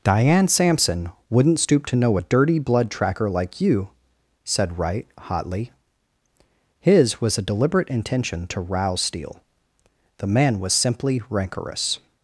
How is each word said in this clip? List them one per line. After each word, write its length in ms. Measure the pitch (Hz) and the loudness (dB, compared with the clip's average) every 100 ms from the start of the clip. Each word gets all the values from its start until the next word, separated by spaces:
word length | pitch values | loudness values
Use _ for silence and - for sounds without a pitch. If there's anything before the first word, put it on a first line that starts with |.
"Diane 440 | - 104 127 180 190 | 2 4 4 4 2
Sampson 640 | - 180 160 - 87 87 - _ | 2 2 2 0 -2 -6 -12 _
wouldn't 300 | 117 143 160 | 4 4 2
stoop 260 | - 147 - | 2 0 2
to 80 | |
know 220 | 123 120 95 | 0 2 0
a 60 | |
dirty 360 | 87 127 143 160 | 2 2 2 0
blood 320 | 135 120 113 | 2 0 0
tracker 400 | - 95 95 107 | -2 -4 -2 -2
like 300 | 90 92 - | -2 -4 -2
you," 300 | 196 107 95 _ _ _ _ _ | 0 0 -2 _ _ _ _ _
said 340 | - - 92 85 | -6 -4 -2 -2
Wright 280 | 82 101 - - | -4 -4 -10 -20
hotly. 540 | - 87 - 92 120 _ _ _ _ _ _ _ _ _ _ _ | -6 -6 -4 -8 -8 _ _ _ _ _ _ _ _ _ _ _
His 400 | - 196 120 - | 4 6 4 2
was 180 | 113 - | -2 -2
a 40 | |
deliberate 480 | 98 104 147 185 - | -4 0 0 0 -2
intention 580 | 120 104 127 117 85 87 | -4 -2 -4 -4 -6 -6
to 120 | - | -8
rouse 400 | 90 92 95 90 | -4 -2 -2 -2
Steele; 400 | - 87 71 - _ _ _ _ _ _ _ _ | -6 -8 -12 -16 _ _ _ _ _ _ _ _
the 80 | 98 | 0
man 340 | 110 143 104 | 2 2 0
was 120 | 92 | -2
simply 500 | - 127 117 139 131 101 | 0 -2 -2 -2 -4 -2
rancorous. 720 | 101 95 - 85 - - - _ _ | -4 -4 -6 -10 -8 -8 -8 _ _